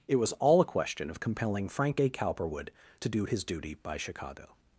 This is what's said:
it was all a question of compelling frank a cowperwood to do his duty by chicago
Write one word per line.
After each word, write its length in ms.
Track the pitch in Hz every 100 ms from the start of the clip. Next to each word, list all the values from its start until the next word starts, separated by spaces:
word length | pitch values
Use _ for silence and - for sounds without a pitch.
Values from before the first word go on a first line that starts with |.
| -
it 80 |
was 180 | 131 110
all 280 | - 139 170
a 100 | 170
question 380 | 92 76 - 76
of 100 | 85
compelling 500 | 117 107 113 101 98
frank 320 | - 143 143
a 80 | 135
cowperwood 640 | - 101 - 82 73 71 _ - _
to 80 | 123
do 180 | 107 98
his 180 | 110
duty 300 | - 82 76
by 240 | 76 - 76
chicago 580 | - - 67 - - _ _